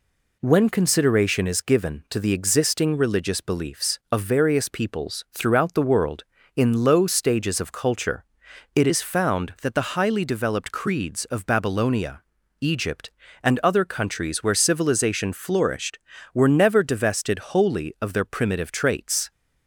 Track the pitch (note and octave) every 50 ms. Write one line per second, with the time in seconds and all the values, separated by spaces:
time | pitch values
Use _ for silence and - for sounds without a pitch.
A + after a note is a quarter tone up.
0 | _ _ _ _ _ _ _ _ - B2 D3+ F#3+ A3 A3 - G#3 F#3 - - E3
1 | C#3+ C3+ A2+ G#2+ G2+ G2+ - - F#2 F#2 F2+ - _ - C3 A#2+ F2+ E2 D2 D2+
2 | - _ - G#2 G2+ G#2+ G2 F2+ F#2+ G2 - D3 D#3 - - - D#3+ D#3 D3+ C#3+
3 | C#3 A#2+ G2+ F#2+ E2+ F#2 F#2 - _ - F2+ E2+ E2 C#2+ C2+ - - - - -
4 | _ _ A#2 G#2+ G2 G2 B2 C#3 D#3 D#3 D3 C#3 - - - - A#2 G#2+ - E2
5 | C#2+ - - - - _ _ - - A#2 A#2 B2+ D#3 E3+ _ D#3+ C#3+ B2+ C3 G#2
6 | E2 D2 D2+ - - _ _ _ _ _ _ C#3 B2+ A#2+ A#2 A#2 A#2+ C3 D3+ E3+
7 | F#3+ F3+ - - - C3+ A#2+ A2+ G2+ G2+ F2+ - F2+ - - - - B2+ A#2+ -
8 | - - B1+ - _ _ _ _ _ - - - - _ _ D3 C#3+ C3+ - -
9 | - - - F3+ F#3 D3 G2+ F#2 F2+ A2+ - _ - C3 - D3 C3 - - F3
10 | F#3+ G#3+ A3 G#3 F3+ B2+ B2+ G#2+ A#2+ A2+ G#2+ G#2 - - - - - G#3 F#3+ C#3+
11 | F#2+ D#2 D2 - - - B2 A2 F#2+ - A#2 A2+ G2 G2+ F#2+ G#2 A2+ B2+ B2+ A2
12 | F2+ C#2 C2+ C#2 _ _ _ _ _ _ _ _ C3 D3+ E3 A#2+ - E2 D2 -
13 | - - _ _ - - - _ - B2 B2+ B2 - F3 F#3 G3+ F#3 _ - -
14 | G#2+ G2+ - - E2+ D#2+ D#2 - - G#2+ G2+ - - - E3+ D#3 E3 D3+ B2+ G2+
15 | B2 A2+ G#2 - G#2+ G2 F#2 - - - F#3 F#3+ D#3 - - - - - - -
16 | _ _ - - - - _ B2 C3 C3+ C#3+ D#3 F#3+ A3 G#3 G#3+ F3 - C3 G#2
17 | A#2 G#2+ G2+ - - - G2+ G2 - - - F3+ G#3 G3+ C3 F2 D2+ D2+ - _
18 | G#2+ G2+ F#2+ G#2 F#2+ _ - - B2+ G#2 F#2+ F2 E2 - - - - C#3 G2+ -
19 | _ - - - - - _ _ _ _ _ _ _